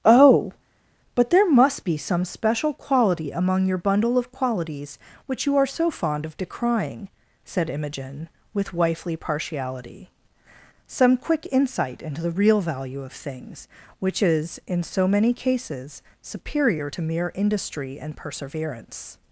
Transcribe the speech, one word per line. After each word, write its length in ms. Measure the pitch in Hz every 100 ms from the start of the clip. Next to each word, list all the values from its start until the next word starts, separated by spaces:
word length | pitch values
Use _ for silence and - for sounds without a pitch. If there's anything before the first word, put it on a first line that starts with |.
"Oh! 460 | - 240 285 170 180 - _ _ _ _ _
but 140 | - 240
there 200 | 359 403
must 360 | 254 269 -
be 140 | - 151
some 260 | - 175
special 480 | 180 - 220 226 302
quality 580 | - - 262 220 175 156
among 360 | 98 185 185 190
your 100 | 185
bundle 400 | 196 202 233 247
of 160 | 240
qualities 640 | - 254 214 160 143 143 - - - -
which 180 | 262
you 100 | 285
are 120 | 277 269
so 240 | - 330
fond 340 | - 160 151
of 140 | 156 -
decrying," 720 | 185 - 240 233 143 120 196 _ _ _
said 240 | - - 160
Imogen, 640 | 143 147 147 131 139 160 _ _
with 180 | 202 202
wifely 460 | 175 165 165 175 160
partiality; 920 | - 151 - 147 127 131 - - 180 _ _ _ _ - - _ _
"some 320 | - 247 254
quick 280 | - 320 -
insight 480 | 262 277 - 131 -
into 220 | 156 143
the 100 | 170
real 300 | 165 208 214
value 400 | 170 135 131 135
of 100 | 131
things, 560 | - 147 127 120 - - - - _
which 240 | 185 -
is 360 | 185 160 160 - -
in 160 | 175
so 240 | 170 - 185
many 280 | 202 226
cases 680 | 240 262 254 - 131 139 - _ _
superior 680 | - - - - 190 156 147
to 160 | -
mere 300 | 160 165 175
industry 640 | - 208 208 - - 135 135
and 180 | 147 147
perseverance." 1000 | 151 - 139 156 156 120 - - - - _